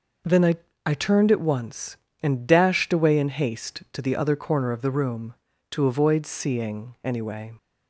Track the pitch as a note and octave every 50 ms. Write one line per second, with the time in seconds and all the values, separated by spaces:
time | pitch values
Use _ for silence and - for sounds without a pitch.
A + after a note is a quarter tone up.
0 | _ _ _ _ _ E3 F3 F3+ F3 E3+ E3 E3+ _ _ _ _ _ - D3+ C#3
1 | - - G3+ G3+ G#3 G#3+ A3 - E3 D#3+ C#3+ B2 A#2+ A2 - - - - - _
2 | _ _ _ _ - D3 C3+ A#2+ A#2+ B2 D#3+ E3+ F#3 F#3 F3+ - - - F3+ E3
3 | D#3+ D#3 D3+ D3+ C#3+ C#3+ C3 C#3 D3 A#2+ A2+ - - - _ - - _ - -
4 | B2 C3 B2 - C#3 C#3+ D3 D3 - - D#3 C#3+ B2+ B2 A#2+ A2+ B2 C3+ C3 D3
5 | C#3 B2+ A#2 A2+ A2+ A2+ - _ _ _ _ _ _ _ - - C#3 C3 A#2+ C#3+
6 | D3 D#3 D#3 D#3+ D3+ - - - - D3 B2 A#2+ A2+ G#2+ G#2+ G#2+ G#2+ B2 A#2+ _
7 | - B2+ B2 A#2 A2 G#2+ G#2+ G#2+ G#2+ A2+ A2+ A2 _ _ _ _ _